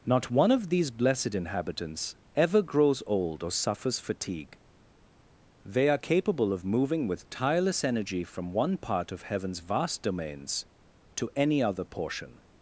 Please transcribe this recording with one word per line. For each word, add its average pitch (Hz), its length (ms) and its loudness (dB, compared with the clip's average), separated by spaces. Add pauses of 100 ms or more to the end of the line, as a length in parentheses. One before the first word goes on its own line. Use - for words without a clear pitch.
Not 123 260 2
one 147 200 6
of 233 200 2
these 170 200 2
blessed 120 440 0
inhabitants 87 800 -4 (180)
ever 175 280 4
grows 143 440 4
old 87 380 0
or 90 80 -2
suffers - 480 -2
fatigue. 85 580 -8 (1080)
They 120 240 2
are 147 100 4
capable 160 540 2
of 90 120 -2
moving 135 440 0
with 87 220 -4
tireless 175 540 0
energy 104 380 0
from 90 300 -8
one 143 260 0
part 92 320 -2
of 90 120 -8
Heaven's 92 380 -4
vast 104 420 -4
domains 78 640 -4 (500)
to - 180 -4
any 143 280 2
other 95 220 0
portion. 69 560 -8 (220)